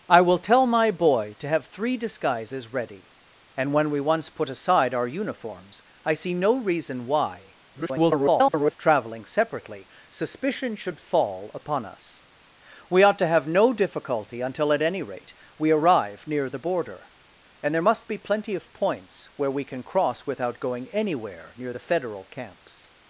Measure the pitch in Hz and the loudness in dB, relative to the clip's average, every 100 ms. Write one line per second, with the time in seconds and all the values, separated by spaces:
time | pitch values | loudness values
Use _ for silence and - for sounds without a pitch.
0 | - 175 180 175 - 247 254 233 226 165 | 8 6 8 2 4 4 6 4 2 4
1 | 170 123 107 104 143 156 - - 233 254 | 4 4 0 -8 -2 -2 -2 -6 -4 -4
2 | 226 - 151 120 107 135 113 123 110 98 | -6 -4 -2 -2 -6 -8 -6 -6 -6 -12
3 | - _ _ _ _ - 135 147 151 147 | -20 _ _ _ _ -4 0 2 2 0
4 | 139 160 147 - 139 131 - 180 127 123 | 0 0 -2 -4 -4 -2 2 4 4 0
5 | 123 156 202 - 113 92 95 - _ _ | -4 -4 -8 -8 -12 -14 -14 -16 _ _
6 | 160 156 185 180 190 262 208 170 147 127 | -2 -2 -2 0 2 2 0 -2 -2 -6
7 | 120 147 117 92 - - _ 131 165 135 | -2 0 0 -6 -20 -20 _ -10 -6 2
8 | 165 151 139 156 269 156 147 - 165 147 | 4 4 4 4 4 4 0 2 2 2
9 | 113 113 104 - 226 117 - 104 95 - | 0 -8 -2 0 0 -4 -12 -16 -18 -20
10 | - - 156 - 277 - 254 214 190 156 | -10 -4 -4 -2 -4 -2 -6 -6 -8 -10
11 | - 170 113 95 104 139 - 143 98 85 | 0 0 0 -4 -10 -12 -4 -4 -4 -10
12 | - - _ _ _ _ - - - 180 | -10 -12 _ _ _ _ -20 -20 0 6
13 | 202 196 170 165 143 175 233 214 185 151 | 6 4 2 2 2 4 4 2 -2 -2
14 | - 120 101 120 127 135 147 147 156 190 | -4 -4 -4 -6 -6 -2 0 2 0 -2
15 | 113 92 - - - - 156 156 165 170 | -8 -12 -16 -20 -20 -2 2 4 6 4
16 | 104 101 - 151 131 135 160 180 131 90 | 2 -10 -6 -4 -4 -4 -4 -4 -4 -12
17 | - _ _ _ _ _ 147 160 185 220 | -20 _ _ _ _ _ -2 2 2 0
18 | - 214 - 208 214 180 - - 190 113 | -4 -10 -4 -4 -2 -8 -8 -4 -4 -4
19 | 92 - - - 139 139 131 131 - 190 | -8 -10 -10 -4 -2 -2 -6 -10 -2 0
20 | 156 117 - 127 123 120 127 123 127 202 | 0 -2 -6 -4 -4 -4 -6 -6 -4 -4
21 | 214 139 107 85 82 113 123 123 - 170 | -2 -4 -6 -12 -18 -12 -10 -10 -2 -2
22 | 123 101 95 - 113 87 - - - _ | -2 -10 -12 -14 -14 -16 -14 -14 -14 _